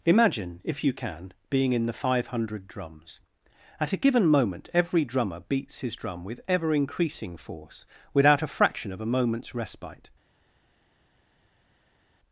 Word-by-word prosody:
Imagine, 120 - +3
if 150 -1 -4
you 140 -3 +3
can, 95 - -8 0.2
being 135 -2 +3
in 115 -1 +1
the 115 - -2
five 125 +1 0
hundred 110 -5 -5
drums. 80 -6 -13 0.6
At 155 +1 -2
a - - +2
given 255 -5 +4
moment 130 - +3
every 175 -2 +3
drummer 120 -10 -2
beats 135 - -4
his 125 -4 -4
drum 90 -1 -8
with 115 +5 -8
ever 165 -4 +2
increasing 145 - -2
force - - -14 0.3
without 145 +1 +7
a 155 - -1
fraction 105 -6 +1
of 95 - -9
a 110 +2 -2
moment's 120 -2 -1
respite. 115 -2 -9
125 Hz, 145 wpm, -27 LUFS, 105-150 Hz, 0.6 s, without